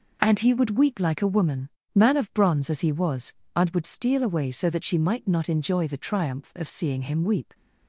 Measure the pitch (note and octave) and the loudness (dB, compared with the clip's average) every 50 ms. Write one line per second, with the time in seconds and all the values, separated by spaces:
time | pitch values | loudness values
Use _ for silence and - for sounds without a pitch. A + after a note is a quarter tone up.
0 | _ _ _ _ A3 G#3+ G#3+ - A3 B3 B3 A3+ C4 G#3+ G3+ A3 C#4+ C#4+ - - | _ _ _ _ 2 2 2 4 4 2 2 2 0 0 2 2 2 2 2 -2
1 | F#3 E3 D#3 - G3+ G3+ F#3+ G#3+ F#3 D#3 C#3 C3 C3+ - _ _ _ _ _ G3 | -2 -2 0 0 -2 0 2 2 2 2 0 -4 -6 -10 _ _ _ _ _ 4
2 | G#3 B3 C#4+ D4+ A3+ - _ G#3+ G3+ F3+ D#3 D3 C3+ - D#3 - - D#3+ D3 D#3 | 4 4 4 0 -2 -2 _ 2 2 2 2 0 -2 -2 -2 0 0 -2 0 0
3 | F3+ E3 C3+ B2+ - - - _ - - _ - F#3 E3+ F3 F3+ D#3 - - - | -2 -2 -2 -4 -6 -8 -8 _ -20 -6 _ 0 0 0 0 -2 -2 -2 -4 -2
4 | - B3 C4+ C4+ B3+ G#3+ E3+ D#3+ C#3+ B2+ B2+ - - E3+ D3 E3 - - F3+ D#3+ | -2 -2 0 0 0 -2 -2 -2 -2 -2 -2 -2 -2 0 -2 -2 -2 0 0 0
5 | D#3 F3 A3 B3 _ G3 F3 E3 D#3 - D#3+ D#3 D3 - F#3 F3+ E3 D3 C#3+ C3+ | 2 0 0 -2 _ 0 0 0 0 0 -2 -2 0 0 -2 -2 -2 -2 -4 -8
6 | - - G#3 G3 E3+ C#3 B2+ C#3 - - _ F3 D#3+ - - - F3+ D3 C3+ C3 | -6 -4 -2 -2 -2 -2 -4 -6 -10 -14 _ -8 -6 -4 -2 -2 -2 -2 -2 -2
7 | C3 C3 D3+ D#3+ E3 G3 A3 D3+ - _ - _ _ _ _ _ _ | -4 -2 -2 -2 0 0 -2 -2 -4 _ -20 _ _ _ _ _ _